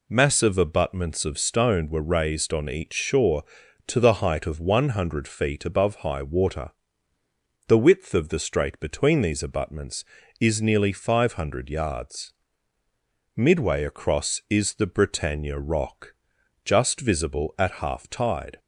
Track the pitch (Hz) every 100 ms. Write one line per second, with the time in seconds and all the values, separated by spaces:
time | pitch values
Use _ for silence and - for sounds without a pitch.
0 | _ 110 143 - 113 95 82 90 82 92
1 | 85 - 80 73 - 117 120 92 76 80
2 | 76 87 78 78 - 80 73 71 - -
3 | - 135 107 73 - - - _ - 120
4 | 117 104 95 78 - 76 85 110 147 104
5 | 87 76 69 - 73 71 87 95 101 -
6 | 78 69 69 85 92 - 62 _ _ _
7 | _ _ _ _ _ _ - 113 135 190
8 | - 95 78 78 - 85 71 - 76 -
9 | 143 160 90 73 73 73 69 76 67 -
10 | - - _ _ 113 107 110 107 101 98
11 | - 117 120 - 78 64 64 76 78 62
12 | - - - _ _ _ _ _ _ _
13 | _ _ _ - 131 180 101 71 71 -
14 | - 73 - - _ 104 101 - 98 -
15 | 101 - 78 73 73 71 71 78 65 _
16 | - _ _ _ _ _ - 101 131 -
17 | 127 82 80 76 76 - 92 - 73 64
18 | - - 120 78 - -